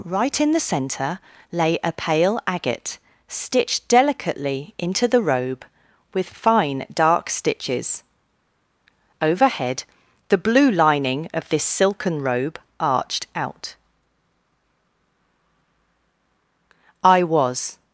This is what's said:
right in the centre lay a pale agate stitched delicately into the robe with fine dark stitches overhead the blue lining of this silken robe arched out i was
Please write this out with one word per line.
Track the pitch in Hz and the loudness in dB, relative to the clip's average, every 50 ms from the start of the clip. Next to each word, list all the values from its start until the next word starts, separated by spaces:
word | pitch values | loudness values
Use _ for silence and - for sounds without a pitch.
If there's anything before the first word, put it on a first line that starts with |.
| - | -8
right | 170 180 190 233 277 - - | -4 -2 -2 -2 -2 0 0
in | 302 302 | 0 2
the | 311 330 | 2 0
centre | - - 190 143 131 135 - - 135 143 175 196 _ - - - - _ | 0 -2 -2 -2 -2 -4 -4 -4 -4 -4 -6 -8 _ -20 -20 -20 -18 _
lay | - 170 165 160 170 - - | -4 0 0 0 0 0 -2
a | 170 | -6
pale | - - - - 160 156 170 190 220 - _ | -6 -6 -4 -2 2 2 2 2 0 -2 _
agate | - 185 175 - 127 - - _ - - _ _ _ _ _ _ | -4 -6 -4 -4 -4 -6 -6 _ -14 -14 _ _ _ _ _ _
stitched | _ - - - - - 254 - - - - _ _ | _ -14 -14 -10 -2 0 0 0 0 -6 -8 _ _
delicately | 240 247 269 294 277 - - 175 - - 143 139 139 135 147 - _ | 4 4 4 4 -2 -4 -6 -6 -6 -4 -6 -6 -6 -6 -8 -12 _
into | - 170 175 190 - 240 233 | -8 -6 -4 -2 -2 0 2
the | 240 247 | 2 2
robe | 214 156 135 127 127 127 131 131 - _ _ _ _ _ _ _ _ _ - | 2 2 0 0 -2 -4 -6 -8 -12 _ _ _ _ _ _ _ _ _ -6
with | 190 180 - | -6 -6 -4
fine | - - - 226 226 220 165 143 139 135 - _ | -10 0 2 4 4 4 2 0 -4 -6 -8 _
dark | - - 160 160 170 - - - | 0 2 4 4 4 2 0 -6
stitches | - - - 160 - _ - - 127 123 - - - - _ _ _ _ _ _ _ _ _ _ _ _ _ _ _ _ _ _ _ _ _ _ _ _ | -10 -2 -2 -2 -2 _ -4 -6 -4 -4 -4 -8 -10 -12 _ _ _ _ _ _ _ _ _ _ _ _ _ _ _ _ _ _ _ _ _ _ _ _
overhead | 160 156 175 190 269 262 - - 139 123 131 - - _ _ _ _ _ _ _ _ _ | 0 0 2 4 2 2 2 -2 -4 -4 -4 -6 -10 _ _ _ _ _ _ _ _ _
the | 202 | 0
blue | 185 - 220 233 269 285 269 | 2 2 2 4 6 4 4
lining | 202 165 160 156 147 147 139 127 131 143 160 - - | 4 4 4 4 4 2 0 -2 -4 -4 -6 -6 -8
of | 160 - - | -8 -2 -2
this | 160 147 - | -2 -2 -2
silken | - - - 190 196 202 _ - 185 165 147 | -4 0 2 2 2 2 _ -4 -4 -4 -2
robe | 135 131 123 123 131 160 156 - _ _ _ _ | -2 -2 0 0 -2 -4 -6 -12 _ _ _ _
arched | 165 147 131 - - - - - - _ _ | -2 0 0 0 -2 -4 -8 -10 -10 _ _
out | 170 143 - - _ - - - _ _ _ _ _ _ _ _ _ _ _ _ _ _ _ _ _ _ _ _ _ _ _ _ _ _ _ _ _ _ _ _ _ _ _ _ _ _ _ _ _ _ _ _ _ _ _ _ _ _ _ _ _ _ _ _ _ _ _ _ _ _ _ _ _ - | -6 -6 -6 -8 _ -16 -16 -16 _ _ _ _ _ _ _ _ _ _ _ _ _ _ _ _ _ _ _ _ _ _ _ _ _ _ _ _ _ _ _ _ _ _ _ _ _ _ _ _ _ _ _ _ _ _ _ _ _ _ _ _ _ _ _ _ _ _ _ _ _ _ _ _ _ 4
i | 185 185 185 180 | 6 6 6 4
was | 160 165 156 135 123 127 - - - - _ _ _ | 2 2 2 2 0 -2 -6 -10 -12 -14 _ _ _